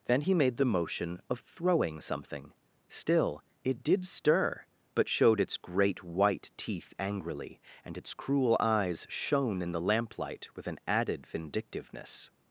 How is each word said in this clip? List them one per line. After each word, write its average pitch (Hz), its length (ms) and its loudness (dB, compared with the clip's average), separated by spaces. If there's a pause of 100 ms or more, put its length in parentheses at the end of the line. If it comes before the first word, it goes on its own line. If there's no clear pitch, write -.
Then 127 160 2
he 170 140 2
made 131 240 4
the 135 80 2
motion 90 540 0 (100)
of 123 120 -2
throwing 117 600 0
something. 73 560 -8 (340)
Still 113 540 0 (220)
it 131 180 -2
did 180 220 2
stir, 160 640 0 (280)
but 113 140 4
showed 113 320 6
its - 160 0
great 98 460 0
white 92 540 0
teeth - 420 -8
angrily, 82 640 -6 (240)
and 82 120 -10
its - 180 -8
cruel 131 460 2
eyes 101 480 2
shone 123 520 0
in 87 120 -2
the 85 80 0
lamplight 87 760 -2
with - 120 -10
an 85 200 -6
added 104 400 -2
vindictiveness. - 1040 -8 (200)